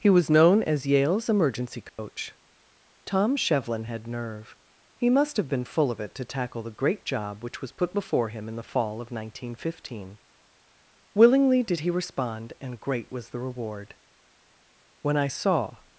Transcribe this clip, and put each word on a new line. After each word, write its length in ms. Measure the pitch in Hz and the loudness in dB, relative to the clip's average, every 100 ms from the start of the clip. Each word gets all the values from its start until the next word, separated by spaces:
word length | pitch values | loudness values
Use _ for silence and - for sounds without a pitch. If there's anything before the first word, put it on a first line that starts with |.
He 80 | 208 | 8
was 220 | 180 156 | 6 6
known 320 | 151 165 208 | 8 8 6
as 240 | - 151 139 | 2 -2 2
Yale's 420 | 139 139 202 226 | 4 4 0 0
emergency 500 | 208 147 117 123 120 | 2 2 0 -6 -8
coach. 540 | - - 107 - - - _ _ _ _ _ _ | -12 -12 -10 -10 -14 -16 _ _ _ _ _ _
Tom 300 | - 196 214 | -2 0 2
Shevlin 500 | 277 - 143 113 113 | 0 2 0 0 -4
had 240 | 113 113 113 | -4 -8 -6
nerve. 480 | 120 117 107 110 - _ _ _ _ | -6 -6 -10 -14 -20 _ _ _ _
He 140 | 240 | 2
must 260 | 262 294 - | 2 2 -2
have 140 | 143 | -2
been 160 | 131 | -2
full 260 | 123 - 139 | -2 0 0
of 100 | 110 | -2
it 140 | 107 | -6
to 100 | - | -8
tackle 360 | 123 139 123 120 | -8 -6 -6 -6
the 160 | 113 107 | -10 -2
great 260 | 139 208 | -2 -2
job 400 | - 123 104 104 | -4 -4 -4 -8
which 180 | 120 - | -10 -8
was 100 | 127 | -12
put 240 | - 180 | -4 -2
before 340 | 202 - 135 113 | -2 -2 0 0
him 180 | 107 110 | -4 -8
in 100 | 113 | -10
the 120 | 113 | -4
fall 320 | 131 110 110 | -2 -2 -6
of 80 | 117 | -8
nineteen 460 | 117 110 - 123 | -8 -8 -10 -10
fifteen. 640 | 117 165 - - 110 95 107 _ _ _ _ _ _ _ _ _ | -6 -8 -8 -12 -12 -12 -16 _ _ _ _ _ _ _ _ _
Willingly 480 | 202 233 269 269 254 | 6 8 8 4 2
did 160 | 233 165 | 2 -2
he 100 | 165 | 0
respond 640 | 175 - - 123 110 113 - | -2 -4 -4 -4 -4 -10 -10
and 180 | 131 120 | -10 -8
great 320 | - 127 - | -4 -4 -4
was 200 | 127 113 | -10 -8
the 80 | 123 | -8
reward. 560 | 127 123 113 104 104 - _ _ _ _ _ _ _ _ _ _ | -8 -6 -8 -8 -14 -20 _ _ _ _ _ _ _ _ _ _
When 160 | 147 147 | -2 0
I 120 | 139 | -2
saw 500 | - 202 160 110 - - | -2 0 0 -2 -10 -20